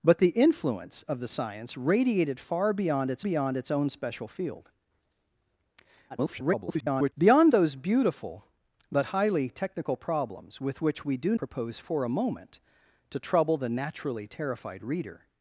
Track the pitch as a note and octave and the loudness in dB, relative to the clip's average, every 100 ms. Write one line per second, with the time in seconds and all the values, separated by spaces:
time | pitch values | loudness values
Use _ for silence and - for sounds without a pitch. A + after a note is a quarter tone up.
0 | D#3 E3 F3+ G#3+ D4+ - D3 G2 E2+ - | 6 6 4 6 4 4 -2 -4 -8 -12
1 | - C3 A#2+ - A2+ G2+ F#2+ B2+ B2+ G#3 | -8 -6 -4 -4 -4 -6 -10 -4 0 2
2 | B3+ G3+ D#3 B2+ - E3+ G#3 G3+ F3+ C#3 | 2 2 0 -2 -4 -2 0 0 0 0
3 | C3 B2+ G3+ D#3+ C3+ C3 - D3 C#3+ - | -2 -2 -2 0 0 -2 -2 0 0 -2
4 | A#2+ - A2 - E3+ F#2 _ _ _ _ | -8 -8 -10 -6 -8 -8 _ _ _ _
5 | _ _ _ _ _ _ _ _ _ _ | _ _ _ _ _ _ _ _ _ _
6 | _ A#2+ C3+ - C3+ B2 F#2 D#3 C#3 C3+ | _ -4 -4 -2 -2 -2 -2 -4 -2 0
7 | C#3 - F#3 C#4 E4 A#3 D#3+ C3+ D3+ A#3+ | 0 4 6 8 8 6 4 0 -2 2
8 | A#3 - G2 F2+ _ _ _ _ _ C#3 | 2 -2 -12 -12 _ _ _ _ _ -2
9 | C#3 F#3+ G#3+ F3 C3 - F#3+ - D#3 C3 | 0 0 0 0 -2 -4 -6 -4 -4 -4
10 | - D#3+ B2 F2+ E2 - C3+ C3+ D#3+ - | -2 -4 -4 -8 -16 -6 -6 -2 -4 -2
11 | C#3+ C3 D#3 A3+ C3 - A#2 A2+ - D#3 | -4 -2 -2 -2 -4 -6 -6 -8 -6 -2
12 | A#2+ C#3 B3 G2+ F2+ - _ _ _ _ | 0 0 -2 -4 -12 -20 _ _ _ _
13 | _ B2+ - F3 D#3 D#3+ B2 A#2+ C#3+ - | _ -10 0 2 4 2 0 -2 -4 -6
14 | D3 A#2 G#2 - D3 A#2 G#2+ F#2+ A2 E3+ | -6 -6 -8 -8 -6 -6 -10 -10 -6 -6
15 | A#2 E2+ _ _ | -6 -12 _ _